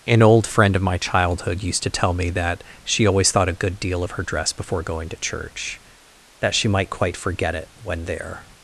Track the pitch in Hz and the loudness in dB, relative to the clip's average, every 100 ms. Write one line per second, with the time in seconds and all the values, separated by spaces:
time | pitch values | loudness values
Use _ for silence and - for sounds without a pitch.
0 | - 117 110 113 107 - 101 95 95 90 | 4 6 8 8 6 4 4 4 0 0
1 | - 92 87 87 - 92 90 - - - | 0 2 2 0 -4 -4 -4 -4 -4 -2
2 | 92 90 87 87 85 85 - - - - | 0 0 -2 -2 -4 -4 -10 -16 -6 2
3 | 107 98 95 101 90 87 98 90 90 90 | 4 4 2 2 0 0 -4 -4 -4 -4
4 | 90 - 90 76 80 - - 92 82 82 | -4 -6 -6 -4 -4 -6 -6 -4 -4 -8
5 | 85 - - 80 80 - - - - - | -8 -8 -8 -8 -10 -10 -12 -12 -20 -20
6 | - - - - 107 - 113 98 95 - | -20 -20 -20 -4 -2 0 2 0 0 -2
7 | 92 80 98 85 85 80 - - - 87 | -4 -2 -6 -2 -4 -4 -10 -16 -8 -8
8 | 82 82 - - - - | -6 -8 -8 -12 -16 -20